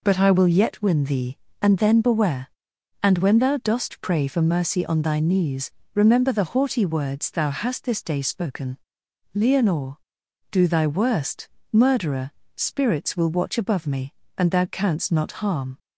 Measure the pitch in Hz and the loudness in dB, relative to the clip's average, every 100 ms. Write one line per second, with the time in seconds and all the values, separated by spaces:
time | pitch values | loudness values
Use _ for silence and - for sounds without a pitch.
0 | - 185 196 185 180 170 208 - 208 156 | 2 4 4 4 4 4 0 0 0 0
1 | 139 135 123 - - _ 202 190 214 226 | 0 -2 -4 -10 -20 _ 2 4 4 4
2 | 247 220 196 131 127 _ _ _ _ _ | 2 0 0 -2 -8 _ _ _ _ _
3 | 202 185 190 226 262 285 - 240 - - | 2 2 4 4 2 0 -2 -2 -4 -10
4 | - 165 139 175 160 175 170 180 - 160 | -2 0 0 0 0 0 -2 -4 -2 -2
5 | 156 151 160 190 160 135 - - _ 208 | 0 0 0 0 -2 -4 -8 -14 _ 2
6 | 214 240 254 214 175 254 277 - 185 156 | 4 4 2 0 -2 -2 -2 -2 -2 -2
7 | 139 139 - - 151 139 226 247 - 220 | -2 -4 -6 -4 -4 -2 -6 -6 -6 -6
8 | - 143 139 - 165 - 131 127 _ _ | -4 -4 -4 -6 -8 -6 -8 -10 _ _
9 | _ _ _ 202 233 269 220 160 135 139 | _ _ _ -2 0 2 2 0 -4 -12
10 | _ _ _ _ _ 185 180 165 156 156 | _ _ _ _ _ 0 2 2 0 0
11 | 247 202 131 - - - _ 214 254 254 | 0 0 -4 -10 -18 -20 _ 2 4 2
12 | 165 135 131 _ - - - - 262 151 | -2 -4 -6 _ -20 -8 -6 -2 0 0
13 | - - 165 175 170 - 202 190 147 135 | -4 -2 0 0 -2 -4 -2 -2 -2 -4
14 | 135 _ - - 175 180 180 - 196 160 | -6 _ -16 -2 0 0 -2 -2 -2 -2
15 | - 160 151 - 208 156 131 131 _ | -2 -2 -2 -4 -4 -2 -4 -10 _